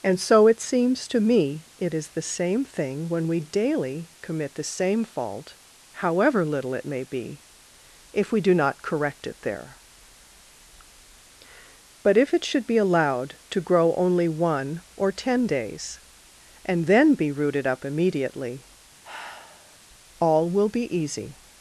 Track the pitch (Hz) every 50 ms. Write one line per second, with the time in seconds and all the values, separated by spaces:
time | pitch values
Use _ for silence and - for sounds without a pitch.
0 | - 190 185 185 - - 226 220 214 226 226 - - - - 247 247 247 254 -
1 | - - - 240 208 220 247 220 156 139 147 156 - - - - 190 175 160 156
2 | 151 - - 160 156 - - - 180 175 190 247 277 - - - 151 131 135 143
3 | 165 165 170 170 160 165 165 170 151 - - 196 220 269 311 269 151 131 135 160
4 | 165 - - - - - - 156 147 139 - - 147 - - - 185 185 202 226
5 | 220 - - 143 123 104 98 110 151 - - - - - - - - - - -
6 | 196 175 165 180 214 302 269 208 170 151 147 139 131 127 131 - - 143 147 127
7 | 131 - 143 127 110 - 147 - - - - - - - - - - - - -
8 | - - - 202 196 - 233 214 156 196 180 170 143 139 - - - - 170 147
9 | 147 143 - - - - - - - 113 101 - 58 135 127 - - - - -
10 | - - - - - - - - - - - - - - - - - - - -
11 | - - - - - - - - - - - - - - - - - - - -
12 | - 208 196 214 277 - - 339 - - - 285 220 - 233 226 208 190 175 165
13 | 156 143 135 123 131 147 - - - - - 196 160 - 180 170 165 165 - -
14 | 180 180 180 175 175 165 156 156 170 170 156 135 135 139 156 170 - - - -
15 | 196 196 196 - - 269 247 247 247 202 151 131 113 101 - 156 - - - -
16 | - - - - - - - - - - - - - - 185 170 165 147 196 240
17 | 302 311 277 - 160 147 139 143 147 147 139 143 127 135 131 - - 139 143 156
18 | 175 185 160 143 131 120 - - 135 120 123 135 - - - - - - - -
19 | - - - - - - - - - - - - - - - - - - - -
20 | - - - - 170 165 156 156 165 170 180 202 208 214 - 240 240 - - 175
21 | 156 143 - 113 101 - - - - - - -